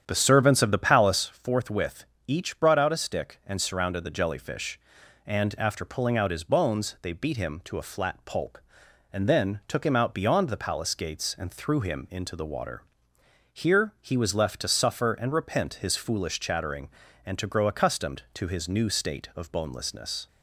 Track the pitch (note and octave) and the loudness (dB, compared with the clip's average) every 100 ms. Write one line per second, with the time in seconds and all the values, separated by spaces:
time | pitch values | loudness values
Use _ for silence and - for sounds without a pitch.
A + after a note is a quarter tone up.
0 | - - - C#3 C3 C3 A2+ G2+ - C3+ | -4 0 8 8 8 6 4 2 6 8
1 | G2+ - - - - B2 - G#2 C#2+ - | 8 4 -4 -8 -2 -2 0 -2 -2 -6
2 | - _ - D#3 - - D#3+ D3+ D3 D#3+ | -20 _ -4 -4 -4 2 4 6 4 0
3 | - E2+ D2 - - F#2+ - F#2 F2+ F2+ | -4 -4 -6 -12 -8 -4 -2 0 0 -2
4 | E2+ F2 E2+ C#2 - - - - _ - | -6 -2 -2 -2 -10 -8 -10 -12 _ -20
5 | - _ - G#2 G2+ - A2 - - - | -20 _ -4 -2 -2 0 -2 -2 -8 -2
6 | B2 A#2 G2+ E2 E2+ D3+ D3+ G#2+ G#2 - | 0 2 0 -2 2 2 2 0 -4 -8
7 | F2+ F2 D3+ B2+ E2+ D2+ - E2+ - - | -10 -6 -4 -2 -4 -6 -8 -8 -8 -4
8 | F#2 - - F#2 C2+ - _ - - _ | -4 -4 -6 -6 -6 -14 _ -20 -20 _
9 | _ G2 G2+ D#3+ G2 G2+ - D3+ - B2 | _ -2 2 4 2 -4 -4 -2 2 2
10 | G2 - G2+ F3+ E3+ G2+ - D2+ E2 - | 2 0 2 2 0 -4 -4 -4 -4 -6
11 | E2 D#2+ - - F#2 - - D3+ F#2+ D2 | -6 -6 -8 -6 -10 -8 -2 -2 -2 -6
12 | - F#2 F2+ E2 D#2 C2+ A#1 A#1+ _ _ | -8 -8 -8 -6 -6 -6 -8 -12 _ _
13 | _ _ _ _ _ - D#3+ G3 G#3+ _ | _ _ _ _ _ -4 4 4 2 _
14 | - C3 G#2 G2+ G#2 - - - B2+ - | -2 0 2 2 0 0 -2 2 0 2
15 | A#2 - B2 D#3+ - C3+ D#2+ - F#2+ - | -2 0 -2 -2 -2 -4 -4 -6 -4 -4
16 | - G#2+ E2 - - E2+ D#2 C#2+ C#2 - | -2 -2 -2 -4 -2 -2 -2 -6 -10 -18
17 | - - - F#2+ G#2 A2 G#2 - F#3 - | -20 -16 -8 -6 0 2 2 4 2 2
18 | D#2 C2+ - - F2+ F2+ D#2+ G2+ A2 - | -6 -6 -14 -8 -4 -4 -2 0 0 0
19 | - C#2 - - E2 F2 D#2 B1 - G#1+ | -4 -8 -10 -12 -6 -4 -4 -6 -8 -8
20 | - - - _ | -10 -10 -10 _